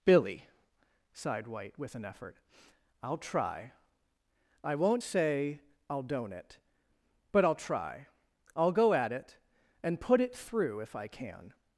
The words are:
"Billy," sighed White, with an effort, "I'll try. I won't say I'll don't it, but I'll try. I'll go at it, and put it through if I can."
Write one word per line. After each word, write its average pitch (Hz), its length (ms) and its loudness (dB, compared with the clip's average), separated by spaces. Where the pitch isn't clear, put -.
"Billy," 123 420 6
sighed 110 340 -6
White, 104 300 -12
with 139 180 -10
an 113 100 -8
effort, 95 320 -14
"I'll 139 140 -6
try. 107 560 -4
I 147 120 -2
won't 208 280 2
say 147 600 0
I'll 139 140 -4
don't 120 300 -6
it, - 260 -16
but 196 140 6
I'll 160 100 4
try. 98 520 -6
I'll 170 160 4
go 214 220 6
at 120 200 2
it, - 240 -8
and 165 180 -4
put 247 200 4
it 247 140 -2
through 139 460 -4
if 110 140 -12
I 107 120 -8
can." 90 460 -14